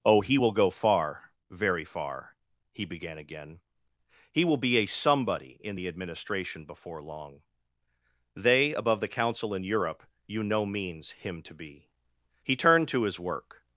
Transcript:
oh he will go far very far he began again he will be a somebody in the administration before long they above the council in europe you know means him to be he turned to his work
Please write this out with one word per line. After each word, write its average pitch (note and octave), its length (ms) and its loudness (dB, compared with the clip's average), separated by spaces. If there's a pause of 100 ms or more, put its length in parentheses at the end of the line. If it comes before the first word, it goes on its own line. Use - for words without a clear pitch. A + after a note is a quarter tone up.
oh G#2+ 180 8
he B2 160 4
will A#2+ 160 6
go G2+ 180 4
far E2+ 600 0 (200)
very F#2 320 -2
far C#2+ 520 -10 (360)
he G#2 140 -8
began D#2+ 320 -12
again D#2 420 -16 (720)
he E3 140 2
will D#3 120 4
be B2 200 2
a G#2+ 80 4
somebody G2 760 0
in G2+ 140 -8
the F#2 140 -6
administration E2+ 760 -6
before D2+ 360 -12
long D2+ 400 -14 (920)
they B2+ 380 2
above A2 260 0
the G#2 80 -2
council A#2 460 -2
in F#2 100 -4
europe F#2+ 400 -2 (240)
you G#2+ 160 -6
know G#2+ 220 0
means F#2 460 -8
him E2+ 320 -10
to - 100 -18
be D2+ 340 -18 (560)
he C3 120 0
turned E3 340 4
to B2 140 0
his G2 140 -2
work F2 460 -8 (140)